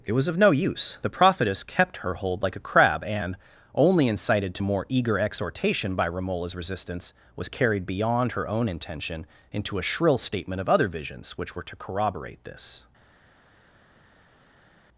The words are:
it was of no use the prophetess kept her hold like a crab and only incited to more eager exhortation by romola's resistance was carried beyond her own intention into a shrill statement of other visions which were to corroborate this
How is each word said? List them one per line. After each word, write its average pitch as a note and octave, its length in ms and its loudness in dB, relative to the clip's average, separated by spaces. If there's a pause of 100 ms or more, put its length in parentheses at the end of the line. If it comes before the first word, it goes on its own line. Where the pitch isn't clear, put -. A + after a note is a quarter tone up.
it - 100 -2
was C3+ 140 4
of E3+ 100 -2
no G#3 120 8
use - 540 2
the G#2+ 80 -2
prophetess C3 520 4
kept - 340 0
her F2+ 180 -4
hold F#2 260 -2
like F#2+ 140 -2
a G2 100 -12
crab F#2 380 4
and F#2 320 -4 (400)
only D#3 320 6
incited G2+ 480 2
to G2+ 80 -2
more G2 260 0
eager A#2 320 2
exhortation G2+ 760 -2
by F2+ 140 0
romola's F2+ 480 -4
resistance F2+ 560 -6 (240)
was - 140 -4
carried G#2 360 0
beyond A2+ 460 0
her E2 160 -4
own A2 220 -2
intention D#2+ 560 -8 (260)
into G2+ 260 -4
a F2 60 -2
shrill D#3 340 2
statement F#2 440 -2
of F#2 80 -4
other D3+ 180 4
visions D2 500 -8
which F2+ 160 -8
were F2 100 -10
to - 120 -14
corroborate F#2 720 -6
this - 420 -8 (2000)